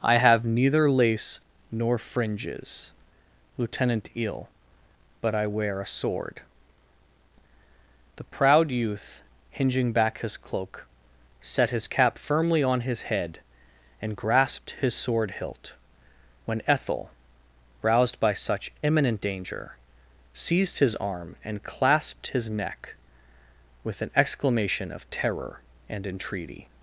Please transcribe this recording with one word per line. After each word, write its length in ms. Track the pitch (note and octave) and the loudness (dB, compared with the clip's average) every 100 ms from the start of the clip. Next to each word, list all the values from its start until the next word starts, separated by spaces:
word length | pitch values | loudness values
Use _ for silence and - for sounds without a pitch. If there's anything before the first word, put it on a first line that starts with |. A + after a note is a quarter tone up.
I 140 | - A#2+ | 4 6
have 300 | B2 A#2 | 8 6
neither 440 | A#2 A2+ C3+ D3+ D3+ | 4 2 4 4 4
lace 520 | C3 A#2 A2 - - _ _ _ | 4 4 2 -4 -6 _ _ _
nor 280 | A2+ A#2 A#2+ | -4 0 0
fringes, 920 | - B2+ A2 G#2 G2 B1+ - - - _ _ _ _ _ _ - | -2 -2 -2 -4 -6 -8 -8 -8 -10 _ _ _ _ _ _ -6
Lieutenant; 520 | A#2 - B2+ A2+ - | -4 0 0 0 -4
eel 340 | - A2 A#1+ - _ _ _ _ _ _ _ | -6 -4 -6 -12 _ _ _ _ _ _ _
but 140 | A2+ | -2
I 120 | G#2+ G#2+ | 0 0
wear 340 | G#2+ G#2 G2 | 0 -2 -2
a 60 | G2 | -4
sword." 540 | - A#2+ F#2 - - - _ _ _ _ _ _ _ _ _ _ _ _ _ _ _ _ - | -2 -2 -2 -6 -12 -20 _ _ _ _ _ _ _ _ _ _ _ _ _ _ _ _ -18
The 60 | |
proud 480 | A2+ - C3+ D3+ D#3+ | -16 2 6 6 4
youth, 520 | B2 A2+ G#2 - - - _ _ | 0 0 -4 -10 -20 -20 _ _
Hinging 400 | - C3+ B2+ B2 | -2 0 2 2
back 300 | A2+ A2 - | 2 2 0
his 160 | A2 - | -6 -6
cloak, 500 | - G2+ F#2+ - - _ _ _ _ _ | -6 -6 -6 -12 -20 _ _ _ _ _
set 300 | - - A#2+ | -4 0 2
his 180 | A#2+ - | 2 0
cap 280 | - B2 - | 2 2 2
firmly 460 | - D3+ E3 D#3+ | -2 0 2 2
on 180 | C3+ B2 | 2 0
his 220 | A#2 A#2 | -2 -4
head 360 | - G#2 E2+ D#2+ _ - - _ _ _ | -2 -2 -2 -8 _ -20 -20 _ _ _
and 140 | A2 | -8
grasped 600 | G#2 A2 B2 C3 - - - | -4 2 4 4 -2 -6 -2
his 140 | B2+ | 0
sword 380 | - - A2+ G#2 - | 0 0 0 -2 -4
hilt, 340 | D#2+ - - - _ _ - - - _ | -8 -10 -18 -20 _ _ -20 -20 -20 _
when 180 | - A2 | -6 -4
Ethel, 460 | - C#3+ - C2 G#1 _ _ _ _ _ _ _ | 0 0 0 -4 -6 _ _ _ _ _ _ _
roused 380 | A2+ A#2 B2 - | 2 4 2 2
by 120 | A2 | 0
such 380 | G2+ - G2+ - - | 0 -2 -2 -4 -4
imminent 400 | D3+ D#3 C3+ A2 | 0 2 2 0
danger, 560 | G2+ F#2+ F#2 - - - _ - _ - _ | -4 -4 -8 -10 -12 -18 _ -20 _ -20 _
seized 460 | - - F3 F#3+ - | -4 2 2 2 2
his 160 | C3 | 2
arm 400 | - G2+ F2+ E2+ - | 2 -4 -6 -10 -12
and 220 | - G#2 | -10 -8
clasped 640 | - - C3 D3+ - - - | -10 0 2 2 0 -10 -4
his 200 | B2+ A2+ | -2 -2
neck, 460 | G#2+ F2 - - - _ - - - - - _ - | -4 -6 -8 -18 -20 _ -20 -20 -20 -20 -20 _ -10
with 180 | A2+ G2+ | -8 -6
an 100 | A2+ | 0
exclamation 800 | - C#3+ - C#3 A#2 G2+ - F#2 | 2 2 2 2 2 0 -2 -6
of 180 | D#2 - | -10 -10
terror 500 | - A#2+ F2 C2 - - - - | -4 -2 -2 -6 -12 -20 -20 -10
and 180 | G#2 G2 | -8 -6
entreaty. 600 | F#2 - G2 D#2+ G1+ - - | -6 -6 -6 -8 -12 -16 -20